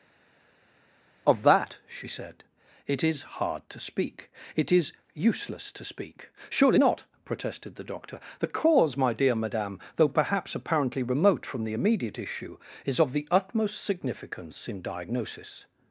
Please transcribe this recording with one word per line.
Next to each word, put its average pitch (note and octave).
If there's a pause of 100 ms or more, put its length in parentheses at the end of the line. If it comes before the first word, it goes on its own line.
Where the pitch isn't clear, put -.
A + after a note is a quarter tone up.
(1300)
"Of A2+
that," D3+
she -
said, - (420)
"it C#3
is D#3+
hard D#2+
to -
speak - (240)
it D#3
is F3+ (200)
useless -
to -
speak!" - (200)
"Surely B3
not!" B3+ (200)
protested A2
the G2
doctor. G2 (200)
"The -
cause, F#3
my B2+
dear B2+
madame, G#2 (200)
though D#3
perhaps D#3
apparently C#3
remote C#3
from A2+
the A2
immediate C#3+
issue, F2+ (280)
is C3
of C#3+
the D3
utmost G3+
significance -
in G2
diagnosis." F2+ (240)